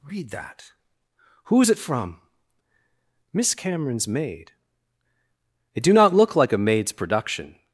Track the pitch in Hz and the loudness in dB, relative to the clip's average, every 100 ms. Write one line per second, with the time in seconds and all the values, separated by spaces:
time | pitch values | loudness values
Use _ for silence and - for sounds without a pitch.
0 | 143 202 127 - - - - _ _ _ | -12 -12 -10 -12 -14 -18 -20 _ _ _
1 | _ _ _ _ - 247 233 208 - 131 | _ _ _ _ 0 2 4 0 -2 -6
2 | 87 85 _ _ _ _ _ _ _ _ | -6 -12 _ _ _ _ _ _ _ _
3 | _ _ _ 190 240 - 190 170 143 117 | _ _ _ -4 -4 -4 -6 -4 -4 -4
4 | 107 123 147 76 - _ _ _ _ _ | -4 -4 -6 -10 -18 _ _ _ _ _
5 | _ _ _ _ _ _ _ - 160 214 | _ _ _ _ _ _ _ -2 4 6
6 | 208 185 226 165 131 104 104 110 101 - | 6 6 2 2 2 2 2 0 -2 -8
7 | - 107 - - 73 - _ | -2 -2 -2 -12 -12 -20 _